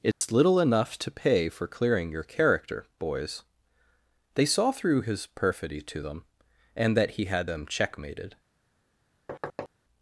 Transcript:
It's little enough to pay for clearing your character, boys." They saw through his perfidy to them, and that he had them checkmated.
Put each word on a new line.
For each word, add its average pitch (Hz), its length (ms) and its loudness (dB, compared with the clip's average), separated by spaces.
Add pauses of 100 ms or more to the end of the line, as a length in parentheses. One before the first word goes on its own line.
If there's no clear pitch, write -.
It's - 280 0
little 170 280 6
enough 120 380 2
to - 140 -8
pay 95 360 2
for 82 200 -6
clearing 104 440 0
your 78 120 -6
character, - 640 0 (100)
boys." 73 460 -6 (880)
They 143 140 4
saw 226 240 2
through 160 320 2
his 107 240 -4
perfidy 78 540 -2
to - 200 -10
them, 73 240 -8 (500)
and 110 220 2
that 107 160 2
he 104 140 -4
had 90 240 -2
them 80 220 -6
checkmated. - 680 -6 (1700)